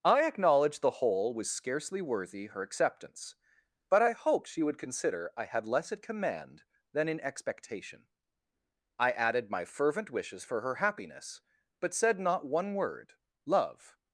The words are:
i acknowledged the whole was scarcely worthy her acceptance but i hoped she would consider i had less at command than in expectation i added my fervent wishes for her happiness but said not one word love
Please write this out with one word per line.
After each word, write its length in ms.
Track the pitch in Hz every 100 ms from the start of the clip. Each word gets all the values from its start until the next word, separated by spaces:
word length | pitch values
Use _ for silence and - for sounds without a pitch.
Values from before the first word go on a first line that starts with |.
i 220 | 170 262
acknowledged 560 | 320 - 180 143 147 -
the 80 | 131
whole 440 | - 120 95 110
was 160 | 113 101
scarcely 500 | - 127 139 - 190
worthy 460 | 165 110 90 101 104
her 160 | 98
acceptance 720 | 98 - 156 - - - - - _ _ _ _ _
but 120 | 196
i 120 | 233
hoped 360 | 226 311 262 -
she 160 | -
would 140 | 151 143
consider 560 | 131 - 160 90 85 -
i 60 |
had 220 | 107 113 110
less 240 | 127 175
at 120 | 208
command 640 | - 214 180 85 67 151 _ _ _
than 160 | 143 156
in 100 | 156
expectation 840 | 139 - - - - 104 - - _ _ _ _ _ _ _ _ _ -
i 140 | 123
added 360 | 120 113 123 104
my 140 | 95
fervent 480 | 85 - 143 170 190
wishes 320 | 117 - 95
for 180 | - 117
her 140 | 123
happiness 680 | 123 202 202 87 69 - - _ _ _ _
but 140 | 175
said 260 | - 226 196
not 260 | 185 175
one 300 | 135 156 202
word 380 | 196 135 65 - _ _ _
love 520 | - 185 82 58 - _ _